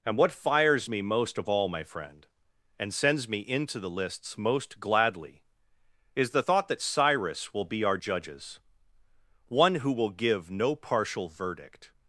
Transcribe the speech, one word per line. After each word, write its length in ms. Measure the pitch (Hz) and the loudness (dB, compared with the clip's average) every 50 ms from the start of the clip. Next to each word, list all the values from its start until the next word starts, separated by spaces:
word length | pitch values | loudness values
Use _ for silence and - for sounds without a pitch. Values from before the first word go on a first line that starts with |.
| _ | _
And 120 | 117 107 | -2 2
what 140 | 117 170 180 | 4 2 2
fires 580 | - - - 147 143 151 156 151 147 123 - | 2 -4 -2 2 2 4 6 6 4 4 2
me 140 | 117 113 104 | -2 -4 -4
most 360 | 98 101 107 120 120 110 - | -2 0 0 0 0 0 -2
of 120 | - 92 - | -6 0 2
all, 180 | 101 101 101 | 2 2 2
my 160 | 92 85 80 78 | 0 -2 -6 -8
friend, 420 | - - 85 76 73 73 76 - _ _ _ _ _ _ _ _ _ _ | -8 -10 -10 -10 -10 -14 -20 -20 _ _ _ _ _ _ _ _ _ _
and 160 | _ 104 101 - | _ -6 -6 -2
sends 340 | - - 143 151 151 123 | 2 2 2 2 2 -2
me 120 | 113 107 104 | -4 -4 -6
into 400 | 101 110 127 139 151 139 - 117 | -4 -4 -4 -4 -4 -4 -6 -8
the 100 | 92 92 | -6 -6
lists 480 | 85 95 92 90 - - - - - | -4 -4 -4 -6 -6 -10 -14 -14 -10
most 420 | - 104 113 131 139 - - - - | -2 0 0 0 0 -4 -8 -14 -10
gladly, 640 | - 101 107 107 113 117 95 85 78 67 65 _ _ _ _ _ _ _ _ _ _ _ _ _ _ _ _ | -2 2 2 4 4 2 0 -4 -14 -14 -18 _ _ _ _ _ _ _ _ _ _ _ _ _ _ _ _
is 160 | 135 131 117 | -2 -2 2
the 120 | - 143 | 0 0
thought 260 | 120 - 180 196 190 - | 2 4 2 2 2 0
that 120 | 135 - | -4 -4
Cyrus 720 | - - - 151 143 147 147 123 98 85 73 - - - - | -4 -2 2 4 4 4 4 2 -2 -4 -4 -6 -12 -6 -4
will 120 | 101 98 | -4 -4
be 180 | 85 113 110 107 | -2 -2 0 2
our 140 | 101 98 | 2 0
judges: 640 | 92 - 101 95 90 - 78 71 69 - - - - _ _ _ _ _ _ _ - _ _ - - _ _ _ _ _ | 0 -2 -4 -4 -4 -4 -8 -16 -16 -16 -18 -18 -20 _ _ _ _ _ _ _ -20 _ _ -20 -20 _ _ _ _ _
one 300 | _ 120 135 165 185 185 | _ 4 4 6 6 4
who 160 | 151 123 139 | 2 0 0
will 180 | 131 113 113 104 | 2 2 0 0
give 400 | 92 87 113 117 107 98 80 80 | 0 0 2 2 2 2 -2 -8
no 240 | 95 95 113 131 151 | -2 0 0 0 0
partial 540 | - - - 127 110 104 - - 107 92 85 | -4 -4 0 0 0 0 0 -4 -6 -8 -8
verdict. 640 | - - 95 92 87 76 71 - - _ - - _ _ _ | -8 -6 -6 -6 -6 -8 -12 -20 -20 _ -20 -20 _ _ _